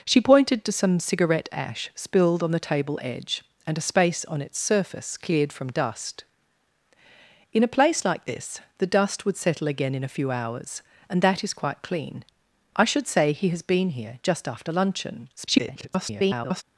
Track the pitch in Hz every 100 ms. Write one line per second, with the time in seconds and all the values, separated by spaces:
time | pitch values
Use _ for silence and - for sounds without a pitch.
0 | - 247 226 277 269 240 - - 190 180
1 | - 175 170 160 - - 135 110 - -
2 | - 190 175 170 170 165 - 147 143 147
3 | 127 117 - - _ _ - 160 - 196
4 | 175 165 - 156 139 - - 208 175 -
5 | - - - 160 147 - 131 139 123 -
6 | - - _ _ _ _ _ _ _ _
7 | _ - - _ _ 220 233 - 302 320
8 | 196 156 - 117 - - - _ 185 196
9 | 196 - 202 185 180 151 151 139 135 135
10 | 135 - 135 123 117 120 - - _ _
11 | _ 180 185 190 208 - 143 - - 175
12 | 131 - - _ _ _ _ - 220 294
13 | 254 180 151 147 190 170 - 185 185 127
14 | 110 127 - 165 - 113 - 165 190 -
15 | - 113 131 - - - 117 135 - -
16 | - 104 98 120 120 180 -